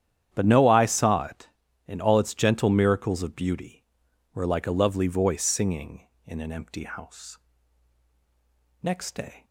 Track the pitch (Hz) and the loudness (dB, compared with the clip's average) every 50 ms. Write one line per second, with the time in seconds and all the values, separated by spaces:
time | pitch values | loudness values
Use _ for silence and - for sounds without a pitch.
0 | _ _ _ _ _ _ _ 110 98 104 117 135 139 123 113 113 117 110 - - | _ _ _ _ _ _ _ 0 2 4 6 6 6 6 6 6 4 2 0 0
1 | - 110 104 82 71 - - _ - _ _ _ _ _ _ _ _ - 101 90 | 2 2 2 0 -2 -8 -14 _ -20 _ _ _ _ _ _ _ _ -12 -10 -2
2 | 92 110 107 107 104 - - - - 107 110 - - 104 101 101 101 101 101 95 | 2 2 4 4 2 0 -2 2 2 2 2 2 2 2 4 4 4 4 2 0
3 | - 104 92 87 92 80 - - 90 90 87 - - - _ _ _ _ _ _ | -2 -6 -4 -4 -6 -8 -6 -4 -4 -4 -4 -4 -8 -18 _ _ _ _ _ _
4 | _ _ _ _ _ _ _ 95 90 87 87 82 - - 87 90 101 101 95 95 | _ _ _ _ _ _ _ -6 -2 -2 -2 -2 -2 -2 0 2 2 2 2 0
5 | 95 90 87 92 95 98 82 - - - - - 104 98 85 73 71 - 69 - | -2 -2 0 0 0 0 0 -2 -4 -4 -2 -2 -2 -2 -4 -6 -10 -14 -16 -20
6 | _ _ _ _ _ - 82 80 78 80 80 82 80 _ - 80 76 - - - | _ _ _ _ _ -12 -10 -10 -8 -8 -8 -10 -12 _ -12 -14 -12 -12 -14 -16
7 | 80 - - - - - - _ _ _ _ _ _ _ _ _ _ _ _ _ | -16 -18 -20 -20 -20 -20 -20 _ _ _ _ _ _ _ _ _ _ _ _ _
8 | _ _ _ _ _ _ _ _ _ _ _ _ _ _ _ _ - 175 180 180 | _ _ _ _ _ _ _ _ _ _ _ _ _ _ _ _ -6 -6 -6 -6
9 | - - _ - 117 - - - _ _ | -8 -12 _ -12 -12 -12 -16 -20 _ _